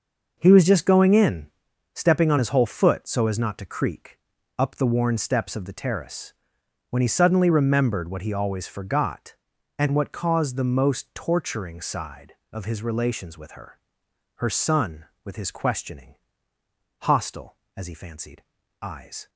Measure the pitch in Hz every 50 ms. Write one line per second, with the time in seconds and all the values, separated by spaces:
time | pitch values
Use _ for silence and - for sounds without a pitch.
0 | _ _ _ _ _ _ _ _ - 185 196 190 160 175 196 175 - - 185 185
1 | 190 190 202 220 214 147 90 82 76 - _ _ _ _ _ _ _ _ _ -
2 | - 170 156 139 165 156 151 139 120 - - 135 123 - - - 196 170 - -
3 | _ - - 127 113 110 107 101 120 107 101 - 98 - - - - 104 78 -
4 | _ - _ _ _ _ _ _ _ _ _ - 131 - - - 135 120 117 120
5 | 120 120 117 110 - - 135 117 107 - - 110 92 92 92 - - 131 113 90
6 | 65 60 - - - - _ _ _ _ _ _ _ _ _ _ _ _ - 127
7 | 127 113 - - 175 175 180 185 180 175 160 151 139 135 139 139 135 123 104 90
8 | 85 85 92 95 92 110 101 101 101 101 98 92 92 - - 101 95 98 139 147
9 | 135 87 64 - _ - _ _ _ _ _ _ _ _ _ - 147 139 143 147
10 | 147 - - - - 170 165 165 156 135 123 127 127 127 123 131 135 143 127 -
11 | - _ _ - - - 170 175 - - - 117 95 85 82 85 85 - - 87
12 | 80 76 71 73 76 - - _ _ _ - 110 95 107 117 104 107 117 110 113
13 | 120 123 113 - 92 82 80 80 76 - - - 57 - - _ _ _ _ _
14 | _ _ _ _ _ _ _ _ 123 113 - - - - 160 151 120 87 78 76
15 | - _ _ _ _ 101 90 - 98 - - - - 127 107 - - - 80 71
16 | - - - _ _ _ _ _ _ _ _ _ _ _ _ _ _ _ _ _
17 | - 151 147 123 - - - 80 62 - _ _ _ _ _ 98 90 85 82 -
18 | 92 85 80 76 - 73 69 - _ _ _ _ _ _ _ _ - 98 82 69
19 | 62 - - - - _ _